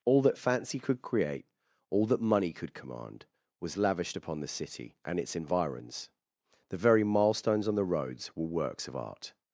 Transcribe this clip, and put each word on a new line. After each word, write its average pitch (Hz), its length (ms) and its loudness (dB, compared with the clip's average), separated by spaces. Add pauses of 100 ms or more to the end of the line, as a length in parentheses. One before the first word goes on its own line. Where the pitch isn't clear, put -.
All 135 200 6
that 135 140 4
fancy 123 420 -2
could 123 220 -2
create, 76 440 -2 (460)
all 107 160 2
that 113 140 2
money 101 320 2
could 80 200 -10
command, 57 520 -12 (340)
was 85 180 -6
lavished 95 400 0
upon 80 240 -6
the 73 80 -6
city - 560 -10
and 87 160 -2
its - 160 -6
environs 73 760 -2 (600)
the 92 80 -6
very 110 260 6
milestones 104 640 2
on 104 60 0
the 104 100 2
roads 71 520 -2
were 82 100 -2
works 78 420 -4
of 64 80 -12
art. 55 380 -10 (200)